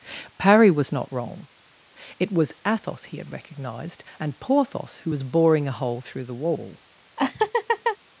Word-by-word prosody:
Parry 205 +1 +9
was 145 -5 0
not - - -4
wrong. 120 -2 -7 0.7
It 185 +3 -1
was 165 -5 +1
Athos 220 +2 -2
he - - -12
had - - -12
recognized, 145 +1 -11
and 150 -3 -6
Porthos 275 0 0
who 165 - -6
was 150 -3 -3
boring 155 +2 +4
a 135 - -3
hole 125 -1 -4
through 130 0 -10
the 125 - -9
wall. 160 +7 -5
155 Hz, 145 wpm, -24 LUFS, 130-180 Hz, 0.7 s, Parry